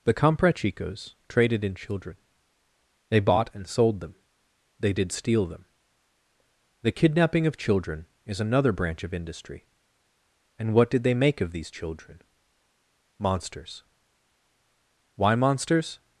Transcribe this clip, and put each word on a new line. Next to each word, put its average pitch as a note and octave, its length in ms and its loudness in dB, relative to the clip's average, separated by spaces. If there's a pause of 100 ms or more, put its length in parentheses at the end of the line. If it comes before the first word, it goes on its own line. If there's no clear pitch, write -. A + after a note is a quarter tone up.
The A2+ 120 2
Comprachicos D3 960 0 (140)
traded A#2 360 2
in F#2+ 120 -4
children. - 420 -10 (920)
They A2 100 4
bought G#2+ 340 2
and G2 140 -14
sold A2+ 320 2
them. E2 160 -14 (640)
They G#2 140 0
did F#2 180 -2
steal A2+ 340 0
them. E2 200 -14 (1160)
The A2+ 100 2
kidnapping E3 540 2
of D#3 100 0
children E2+ 520 -2 (180)
is G2+ 160 -6
another B2 300 2
branch F2 320 -4
of F2+ 100 -8
industry. D#2+ 540 -12 (920)
And A2 160 -2
what A#2 160 6
did B2 140 0
they B2 100 2
make C#3 260 2
of F2 120 -2
these E2+ 180 -8
children? D#2+ 520 -12 (960)
Monsters. F#2 640 -6 (1300)
Why G2+ 200 4
monsters? C#3 640 0 (200)